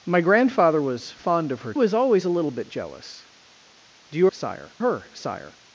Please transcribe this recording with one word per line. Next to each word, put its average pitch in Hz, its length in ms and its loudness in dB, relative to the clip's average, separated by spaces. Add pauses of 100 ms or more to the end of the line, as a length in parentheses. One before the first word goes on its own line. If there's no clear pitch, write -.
My 175 160 2
grandfather 185 600 4
was 127 300 -4
fond 170 400 -2
of 120 100 -6
her, 113 120 -10
was 214 220 2
always 226 300 2
a 175 100 0
little 165 160 0
bit 120 180 -8
jealous." - 580 -12 (840)
"Do 147 80 -6
you 180 100 6
sire 95 480 -8
her, 220 340 -4
sire?" 95 440 -10 (180)